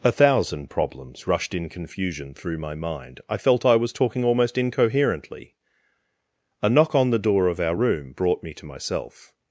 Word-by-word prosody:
A 125 - +5
thousand 130 - +3
problems 65 -2 -5
rushed - - 0
in 85 -2 -4
confusion 85 -4 -7
through 85 +2 -6
my 75 -1 -7
mind. 75 -6 -8
I - - -2
felt 125 -2 +2
I 120 -2 +7
was 120 +1 +1
talking 125 0 -1
almost 120 0 +2
incoherently. 125 +2 0 1.1
A 105 - +3
knock 155 +5 +4
on 130 -2 +4
the 115 -2 +2
door 100 -3 +3
of 85 - -2
our 85 -1 0
room 80 - -1
brought 90 +4 0
me 80 -2 -9
to - - -14
myself. - - -7
95 Hz, 175 wpm, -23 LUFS, 80-125 Hz, 1.1 s, I